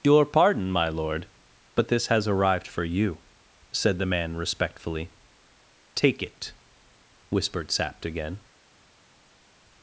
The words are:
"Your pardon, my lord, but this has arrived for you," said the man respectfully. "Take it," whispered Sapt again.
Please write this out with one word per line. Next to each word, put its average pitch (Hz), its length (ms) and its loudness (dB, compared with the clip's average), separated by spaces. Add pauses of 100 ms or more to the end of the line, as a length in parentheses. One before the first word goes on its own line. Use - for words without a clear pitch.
"Your 147 220 8
pardon, 147 460 2
my 85 180 2
lord, 80 380 -4 (480)
but 117 140 0
this 120 180 0
has 110 200 2
arrived 95 400 2
for 85 200 -4
you," 90 320 -2 (560)
said 95 260 0
the 95 60 0
man 85 320 -2
respectfully. 82 720 -6 (840)
"Take 131 300 0
it," - 300 -14 (760)
whispered 90 400 -4
Sapt - 360 -6
again. 80 340 -8 (1400)